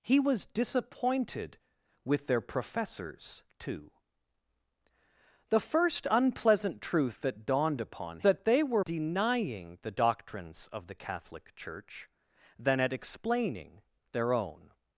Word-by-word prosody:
He 270 +3 +5
was 275 -6 +2
disappointed 250 +1 -1 0.5
with 145 +2 0
their 125 -3 +3
professors - - -6 0.2
too. 75 - -8 1.6
The 220 - +6
first 330 +7 +2
unpleasant 220 -4 +4
truth 140 -9 0
that 110 -6 -3
dawned 140 +1 +2
upon 85 -6 -8
that 195 +1 +4
they 255 +7 +6
were 230 -8 +2
denying 165 - -1
the 110 - -5
doctrines 110 -6 -1
of - - -10
the - - -12
Catholic - - -10
Church - - -12 0.5
than 130 +3 +3
at 130 0 +3
explaining 205 - -3 0.3
their 120 +1 +1
own. 100 -10 -3
155 Hz, 115 wpm, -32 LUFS, -, 1.6 s, The